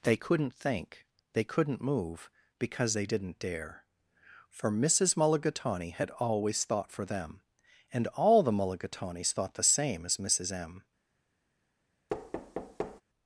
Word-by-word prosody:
They 115 -2 +4
couldn't 150 -5 0
think, - - -5 0.3
they 110 - +2
couldn't 145 0 -1
move, 115 -11 -3 0.3
because 115 -3 -1
they 105 -2 -1
didn't 100 -5 -4
dare; 85 -3 -8 0.6
For 110 - -3
Missus 165 - +5
Mulligatawny 150 - +1
had - - -3
always 105 -3 0
thought - - -3
for - - -7
them, - - -8 0.5
And 115 -3 -1
all 210 +8 +7
the 110 - +1
Mulligatawnys 95 -1 -3
thought 95 - -5
the - - +7
same 125 - +3
as 90 - +2
Missus 95 -1 +2
M. 90 +1 -11
110 Hz, 125 wpm, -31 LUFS, 95-145 Hz, 0.6 s, all